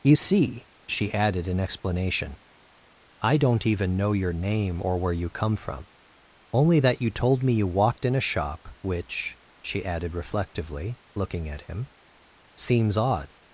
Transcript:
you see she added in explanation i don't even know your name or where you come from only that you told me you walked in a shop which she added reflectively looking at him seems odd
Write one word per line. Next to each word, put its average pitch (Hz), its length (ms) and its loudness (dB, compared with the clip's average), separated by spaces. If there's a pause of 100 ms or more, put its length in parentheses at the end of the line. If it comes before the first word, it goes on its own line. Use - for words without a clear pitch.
you 139 120 8
see 143 560 4 (180)
she - 260 -4
added 95 360 0
in 90 100 0
explanation 90 800 -4 (800)
i 123 160 2
don't 127 300 2
even 95 300 2
know 104 160 2
your 92 200 0
name 92 480 -2
or 92 160 0
where 90 160 0
you 85 160 -2
come 110 280 -2
from 76 320 -10 (640)
only 156 260 4
that 127 220 2
you 117 100 0
told 127 320 0
me 131 100 2
you 104 140 2
walked 101 380 2
in 123 100 0
a 139 60 2
shop - 480 -6 (120)
which - 560 -6 (240)
she - 240 -6
added 85 300 -4
reflectively 85 840 -6 (180)
looking 87 320 -4
at 73 140 -10
him 98 260 -8 (680)
seems 113 400 2
odd 107 360 -2 (200)